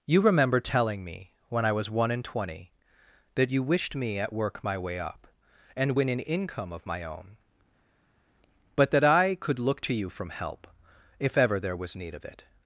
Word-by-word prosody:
'You 175 +6 +6
remember 145 - +6
telling 115 -6 0
me, 90 +2 -13 0.2
when 120 -2 0
I 110 - +4
was 105 0 -1
one 115 +1 +1
and 120 +1 -2
twenty, 90 -6 -7 0.6
that 130 -1 +3
you 135 0 +2
wished 160 +4 0
me 120 -7 -3
at 100 - -3
work 110 -1 -4
my 100 -1 -2
way 90 -1 -5
up, 85 -2 -9 0.5
and 135 +1 +1
win 140 -1 +3
an 125 0 0
income 160 - -4
of 85 0 -11
my 85 +1 -5
own, 90 +6 -12 1.4
but 140 -1 +5
that 145 -1 +5
I 175 +6 +7
could 145 -7 -3
look 135 +3 0
to 130 - 0
you 105 -5 -3
from - - -10
help, - - -9 0.5
if 135 -1 -1
ever 105 -5 +5
there 90 -1 -4
was 90 0 -6
need 85 -3 -10
of - - -13
it - - -15
115 Hz, 200 wpm, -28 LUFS, 95-135 Hz, 1.4 s, I